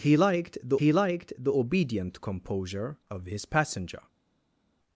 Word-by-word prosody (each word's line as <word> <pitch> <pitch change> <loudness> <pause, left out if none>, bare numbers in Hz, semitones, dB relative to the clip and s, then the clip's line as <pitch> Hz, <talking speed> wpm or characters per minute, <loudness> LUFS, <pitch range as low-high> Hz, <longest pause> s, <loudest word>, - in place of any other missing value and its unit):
He 150 0 +7
liked 175 -1 +3
the 135 +2 +2
he 150 +2 +5
liked 175 -2 +1
the 140 +2 0
obedient 120 - 0
composure 100 +6 -6
of 90 -3 -10
his 105 +2 -7
passenger. 150 - -1
135 Hz, 135 wpm, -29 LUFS, 100-155 Hz, -, He